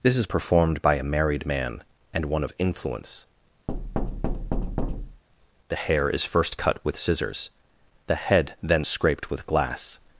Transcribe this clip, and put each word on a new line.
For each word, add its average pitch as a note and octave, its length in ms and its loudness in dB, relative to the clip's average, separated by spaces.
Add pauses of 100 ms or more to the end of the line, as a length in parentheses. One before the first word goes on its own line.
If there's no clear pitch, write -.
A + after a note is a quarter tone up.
This B2+ 140 6
is A2+ 80 2
performed E2 580 2
by D2+ 140 4
a C2+ 80 -4
married D2 420 0
man, C2 360 -4 (320)
and D#2+ 140 -2
one D2+ 180 0
of B1+ 160 -6
influence. - 680 -4 (2500)
The D#2 80 -2
hair D2 320 0
is - 160 0
first - 320 0
cut - 260 0
with D2 140 -2
scissors; B1 540 -2 (560)
the D#2+ 100 2
head E2 440 2
then D#2+ 240 2
scraped - 460 0
with C#2+ 160 -6
glass. C2+ 560 -2 (180)